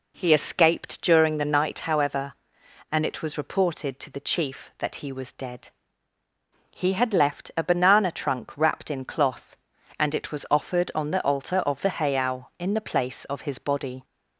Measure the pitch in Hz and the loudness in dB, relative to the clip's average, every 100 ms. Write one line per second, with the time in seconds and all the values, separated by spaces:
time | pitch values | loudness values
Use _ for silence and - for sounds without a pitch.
0 | _ - 175 151 - - 165 170 - - | _ -4 4 4 4 4 4 4 -6 -4
1 | - 165 156 151 147 147 160 - - 156 | 4 6 6 2 0 2 0 -4 -2 0
2 | 143 139 139 - _ _ _ - - 156 | 2 0 -6 -12 _ _ _ -20 -4 -2
3 | 156 - 156 - 139 - 180 - 143 131 | -2 -2 -4 -4 -4 0 0 0 -6 -8
4 | - 139 - - 143 135 - _ - - | -12 -6 -2 -2 -2 -6 -20 _ -6 -4
5 | 143 131 131 - 127 123 - _ _ _ | -8 -6 -8 -8 -10 -10 -16 _ _ _
6 | _ _ _ _ _ _ _ - 185 190 | _ _ _ _ _ _ _ -2 -2 2
7 | 226 196 143 - - - 160 175 180 208 | 2 4 2 0 -6 -4 0 2 6 4
8 | 196 - - 127 - - 156 - - 135 | 2 -2 -2 -2 -6 0 0 0 -6 -6
9 | 131 - 139 127 - - _ _ _ - | -4 2 0 0 -20 -20 _ _ _ -2
10 | 151 147 - 147 - 147 - 175 175 156 | 0 0 -4 -8 2 2 2 0 0 -2
11 | 151 180 - 139 - 185 - 139 196 - | -2 0 0 0 0 0 0 0 -2 0
12 | 151 135 131 127 127 _ 180 214 214 147 | 0 0 0 -4 -10 _ -2 -2 0 -2
13 | 127 - - 143 - 131 - 143 131 127 | 0 -6 -6 -6 -4 -4 -2 -2 -2 -8
14 | _ _ _ | _ _ _